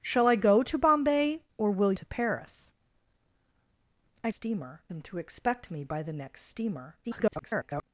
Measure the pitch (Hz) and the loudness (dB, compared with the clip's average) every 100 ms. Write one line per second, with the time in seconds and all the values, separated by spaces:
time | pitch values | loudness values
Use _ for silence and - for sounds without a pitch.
0 | - 254 240 233 208 208 262 294 311 302 | 0 4 4 6 6 6 4 2 4 4
1 | 285 294 294 311 _ - 214 190 202 190 | 4 2 2 -2 _ -4 -2 2 2 2
2 | - - 233 139 - - - _ _ _ | -4 -4 -2 -2 -8 -20 -20 _ _ _
3 | _ _ _ _ _ _ _ _ _ _ | _ _ _ _ _ _ _ _ _ _
4 | _ _ 226 - 226 214 127 151 _ 165 | _ _ -6 -6 -6 -6 -8 -14 _ -14
5 | - 180 160 - 240 240 - 151 139 151 | -10 -10 -10 -4 -2 -2 -6 -10 -6 -6
6 | 156 151 135 - - - 226 147 131 - | -4 -8 -10 -14 -12 -6 -6 -6 -12 -12
7 | 233 - 220 - - 202 - - _ | -10 0 0 0 -6 -6 -4 -8 _